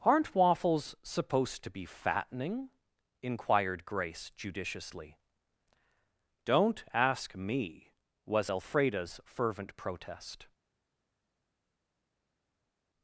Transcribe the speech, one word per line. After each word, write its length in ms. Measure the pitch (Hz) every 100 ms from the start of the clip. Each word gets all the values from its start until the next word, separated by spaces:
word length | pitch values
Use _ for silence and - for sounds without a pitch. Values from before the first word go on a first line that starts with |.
"Aren't 300 | - 302 302
waffles 600 | 190 180 170 180 156 - -
supposed 600 | - - 165 131 123 -
to 60 | -
be 160 | 98
fattening?" 840 | 85 - 98 92 - 127 143 240 269 _ _ _ _ _
inquired 640 | 123 117 - 104 95 90
Grace 460 | - 101 87 82 -
judiciously. 880 | - 104 92 90 - - 92 78 76 _ _ _ _ _ _ _ _ _ _ _ _ -
"Don't 400 | 135 214 220 -
ask 420 | 113 131 127 - 92
me," 560 | 95 135 92 78 - _ _ _ -
was 240 | 107 104
Elfreda's 760 | 92 - 151 135 101 87 -
fervent 540 | - - 117 101 98 -
protest. 720 | 98 90 - 82 - - - _ _ _ _ _ _ _ _ _ _ _ _ _ _ _ _ _ _ _ _ _ _ _ _ _